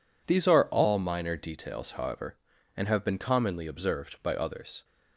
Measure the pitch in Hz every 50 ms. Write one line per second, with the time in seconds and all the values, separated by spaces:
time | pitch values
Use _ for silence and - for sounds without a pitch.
0 | _ _ _ _ _ - 175 185 - 190 170 143 - - - 110 - 107 104 98
1 | 92 90 87 87 85 85 85 76 - 82 78 - - - 50 57 60 - - -
2 | 62 65 58 - - - - _ _ _ _ _ _ _ _ - 104 104 110 101
3 | 95 104 98 95 - 123 127 127 117 101 87 85 82 78 71 78 92 95 82 69
4 | 69 - - - - 85 - - 82 80 - - - - - - _ _ _ _
5 | _ _ _